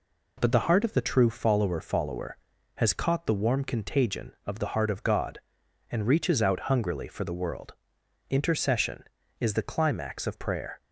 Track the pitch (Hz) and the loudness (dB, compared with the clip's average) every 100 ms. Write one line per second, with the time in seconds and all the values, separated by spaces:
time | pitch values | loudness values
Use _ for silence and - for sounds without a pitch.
0 | _ _ _ - 120 120 - 180 214 - | _ _ _ -2 2 2 4 2 4 0
1 | - - 117 - 113 104 101 82 - 92 | 2 4 4 4 2 2 2 -2 0 -2
2 | 73 62 53 - _ _ _ - 113 - | 0 -4 -8 -12 _ _ _ 0 0 2
3 | - 170 - 101 107 135 135 120 101 143 | 0 0 0 0 2 0 0 -4 0 0
4 | 120 - 55 _ - 107 107 110 107 95 | 0 -2 -10 _ -8 -4 -2 0 0 0
5 | - 101 60 - _ _ _ _ _ 117 | 0 0 0 -8 _ _ _ _ _ -2
6 | 107 160 - 127 101 95 - 127 95 73 | 2 2 2 2 2 2 0 0 0 -4
7 | 64 - 90 87 90 67 - - _ _ | -8 -6 -6 -2 -4 -4 -12 -20 _ _
8 | _ _ _ 135 143 156 - 120 - - | _ _ _ -2 0 0 0 0 -2 -6
9 | - _ _ _ 113 107 - - 156 101 | -16 _ _ _ -2 0 -2 0 0 0
10 | 69 - 110 - - 87 55 - _ | -6 -6 -6 -4 -4 -2 -4 -12 _